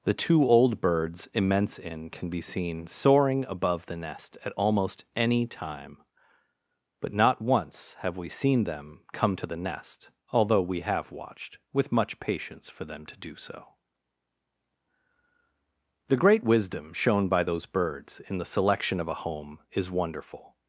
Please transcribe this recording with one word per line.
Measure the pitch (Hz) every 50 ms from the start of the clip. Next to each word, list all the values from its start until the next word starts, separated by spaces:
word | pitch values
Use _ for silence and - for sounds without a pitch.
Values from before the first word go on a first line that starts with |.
| _
The | - 104
two | - - - 170 156 143
old | - 120 117 127 127 113 98
birds | - 90 85 82 80 82 85 87 - - -
immense | 113 98 95 98 98 101 98 -
in | - - 82 82 78 80 80
can | - - - 85
be | 85 85
seen | 80 - - 95 90 85 82 82 85
soaring | 85 - - - 139 139 143 143 135 135 135 131 -
above | 92 90 98 90 87 82 -
the | - 87
nest | 85 82 78 73 - - - - - -
at | - -
almost | - 101 107 107 101 98 95 - - - _ _
any | 120 117 117 120 120 120
time, | 117 - - - 78 76 71 71 71 73 _ _ _ _ _ _ _ _ _ _ _ _ _ _ _ _ _ _ _ _ _
but | - -
not | - 104 110 123 127 -
once | 110 120 131 110 82 71 - - - - - -
have | - 92 87
we | 92 87 82
seen | - - - 139 135 123 104
them | 87 78 76 73 76 78 - _ -
come | - - - 104 95
to | - -
the | 82 82
nest, | 82 90 92 73 - - - - _ - - _ _ _ _
although | - 120 107 104 113 101
we | 90 87 92 85
have | 80 107 98 82 78 -
watched | - - - - - - - - - - _ _ -
with | 139 131 -
much | 131 120 104 - - _
patience | - - 95 80 - - 78 78 - -
for | - - 87
them | 76 76 73 78
to | - -
do | - - 82 73
so. | - - - - 80 - - _ _ _ _ _ _ _ _ _ _ _ _ _ _ _ _ _ _ _ _ _ _ _ _ _ _ _ _ _ _ _ _ _ _ _ _ _ _ _ _ _ _ _ _ _ _ _
The | _ 139
great | 123 165 196 214 220 185
wisdom | 110 117 113 101 90 - 85 76 78 78
shown | - - 123 107 101 98
by | 90 92 87 87
those | 90 85 82 -
birds | _ - 95 90 82 73 69 - - - -
in | - - 101
the | 90 87
selection | - - 104 95 101 101 - - - - 90
of | 82 82
a | 78 - -
home | 85 80 76 76 73 76 - _ _ -
is | 107 90 90
wonderful. | 92 90 87 82 78 76 - - - - - - _ _ _